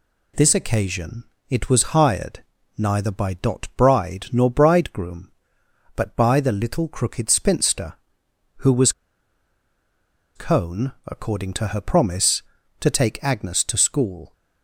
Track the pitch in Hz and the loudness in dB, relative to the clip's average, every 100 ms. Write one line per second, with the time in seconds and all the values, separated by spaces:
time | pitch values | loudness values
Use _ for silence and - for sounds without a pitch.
0 | _ _ _ - 151 - - 113 95 90 | _ _ _ 2 2 2 0 -2 -2 -6
1 | 78 117 - _ _ 127 - 127 - 156 | -8 -12 -16 _ _ -4 2 0 2 4
2 | 147 90 80 - _ _ _ - 107 104 | 4 2 -6 -14 _ _ _ -4 -2 0
3 | 104 98 98 92 120 - - - 131 127 | -2 -4 -4 -2 -4 -4 -10 4 4 4
4 | 87 92 - 120 123 120 151 175 - - | 0 -10 -4 2 2 4 4 4 0 -8
5 | 87 85 85 _ _ _ _ _ _ - | -8 -10 -16 _ _ _ _ _ _ -6
6 | 98 - 117 139 135 101 113 - 165 - | -4 2 4 4 2 0 -2 -4 -6 -4
7 | 117 - 113 - - 185 - - 82 - | -6 -4 -2 0 2 0 -2 -4 -8 -12
8 | _ _ _ _ _ - 135 123 131 - | _ _ _ _ _ 0 2 4 2 0
9 | _ _ _ _ _ _ _ _ _ _ | _ _ _ _ _ _ _ _ _ _
10 | _ _ _ _ - 156 85 90 131 - | _ _ _ _ -2 0 0 -4 -6 -6
11 | - - - 101 95 - 104 107 - 175 | -14 -10 -6 -6 -6 -4 -4 -4 0 2
12 | 110 90 - - _ _ _ _ - - | 2 0 -2 -2 _ _ _ _ -2 2
13 | 117 - 143 120 92 87 - - - 147 | 0 0 -4 -4 -4 -4 -4 -2 0 0
14 | 110 87 76 _ _ _ | -4 -6 -18 _ _ _